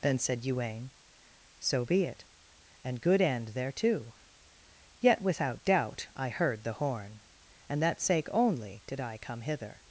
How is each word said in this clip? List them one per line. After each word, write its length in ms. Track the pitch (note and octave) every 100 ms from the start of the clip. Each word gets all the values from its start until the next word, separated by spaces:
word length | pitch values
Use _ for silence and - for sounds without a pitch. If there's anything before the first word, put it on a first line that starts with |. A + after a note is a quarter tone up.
Then 180 | D3 C3
said 260 | - A#2+
Ywain: 460 | B2+ B2+ A#2+ A2 B2+ - - - - - - -
So 260 | - C3
be 180 | B2 F#3
it, 220 | D3+ - - - - - - -
and 160 | B2+ B2
good 200 | E3+ F#3+
end 280 | E3+ B2 A2+
thereto: 680 | A#2 C3 - A3+ F3+ A2+ - - - - - - - - -
yet 220 | B3 -
without 420 | F#3+ E3 C#3 A#2+
doubt 460 | - F#3 A2+ - -
I 140 | - C3
heard 340 | - E3 A2
the 100 | A2+
horn, 480 | G#2+ C#3+ A#2 G2+ G#2+ - - - - -
and 120 | D3
that 200 | D#3+ -
sake 260 | - E3 -
only 520 | A3 A#3+ C#3 G#2 G#2+
did 140 | - C3+
I 180 | A#2+ A2
come 240 | - A#2+
hither. 380 | A#2 C#3+ G#2+ G2+ -